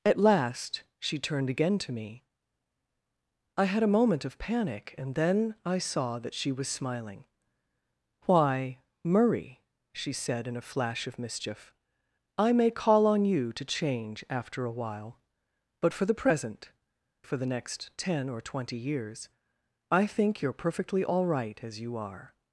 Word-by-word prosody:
At 205 - +5
last 195 - +4 0.2
she 155 - -2
turned 135 -1 -1
again 160 +9 +3
to 160 - -5
me. 110 0 -9 1.3
I 195 - +5
had 210 +4 +2
a 210 -1 +6
moment 215 - +4
of 135 - -8
panic, 210 - -3
and 135 0 -6
then 195 - +2
I 180 +1 0
saw 140 -9 -1
that 120 - -9
she 140 - -1
was 135 0 -4
smiling. 120 -8 -5 1.0
"Why, 130 -7 +4 0.2
Murray," 185 - +3 0.3
she 145 - -4
said 120 -2 -3
in 120 -1 -5
a 120 - -10
flash 120 -2 -2
of 130 -1 -10
mischief. 110 -3 -7 0.6
"I 215 +4 +4
may 235 -1 +6
call 215 -1 +6
on 210 -1 +5
you 140 -13 +1
to 140 +2 -3
change 115 -8 -3
after 125 -1 -4
a 120 - -3
while, 110 -1 -8 0.6
but 170 0 +4
for 195 - 0
the 225 +2 +1
present, 125 - 0 0.5
for 145 - -4
the 130 0 -2
next 120 -1 -6
ten 150 -8 -2
or 115 -3 -7
twenty 125 -1 -6
years, 115 -4 -5 0.6
I 185 +4 +6
think 210 -2 +1
you're 135 -4 -2
perfectly 190 +3 -1
all 180 0 +2
right 120 -9 -2
as 110 -1 -9
you 120 +1 -7
are." 100 -4 -10
135 Hz, 160 wpm, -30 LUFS, 120-190 Hz, 1.3 s, a